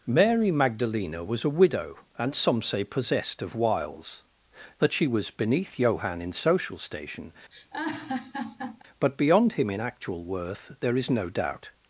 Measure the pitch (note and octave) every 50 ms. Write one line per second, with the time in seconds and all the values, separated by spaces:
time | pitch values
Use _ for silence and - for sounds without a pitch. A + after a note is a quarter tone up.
0 | _ - A#2+ D3+ G3 A3+ A#3 A#3 A3 G3+ E3 C#3+ C#3+ B2+ A2 G#2+ B2 A2+ A2 A2
1 | G2 D#2 D#2 E2 F2 F#2+ A#2 A2+ - D3+ C#3+ E3 F#3+ E3 - F#2 E2 D2 C#2+ -
2 | - _ _ - A#2 C3 C#3+ - - E3+ C3 A2+ - - - G2+ G2+ - - C#3
3 | A#2+ - D3+ A#2 - - - - G#2 E2+ - A2 A#2 A2+ G#2 E2+ D2+ D2+ D2+ D#2+
4 | - - - - _ _ _ _ _ _ _ - - - - _ D#3 D3 - -
5 | E3+ C3+ A#2 G#2+ G2 - - - A2+ G#2+ B2 E3+ F#3+ - - - A#2+ A#2 G2 E2
6 | G2+ G2 F2 E2+ F2 F2+ F2 - - D#3 F3+ F3+ - - F#2 E2 - - - D#2
7 | D2+ D2 - - D#2 D#2+ - - - - - - - _ - - D#4+ D#4 - -
8 | - - C4 A#3+ - - - C4+ A#3+ - - - B3+ A#3 - _ - - - _
9 | D#3 C3+ - - C#3+ D3 E3+ G#3 A#3+ A3+ - - B2+ G#2 G2 G2+ A2+ A#2+ - _
10 | - - F#2 E2+ E2+ F2 F#2+ F#2 F2 F2 F#2+ - - - D3 _ - B2 A#2 C3
11 | B2+ - C3 A2+ F#2 F2 - - E2+ C#2+ C#2 - - - _ _ _